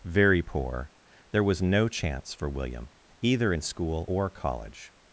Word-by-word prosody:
Very 95 0 +6
poor, 65 -5 -5 0.4
there 105 - +4
was 100 -2 +2
no 100 +4 +4
chance 90 -12 -4
for 75 - -5
William, 65 -3 -7 0.3
either 120 -4 +3
in 85 -3 0
school 80 +2 -3
or 95 0 0
college. - - -7
90 Hz, 150 wpm, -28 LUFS, 75-100 Hz, 0.4 s, Very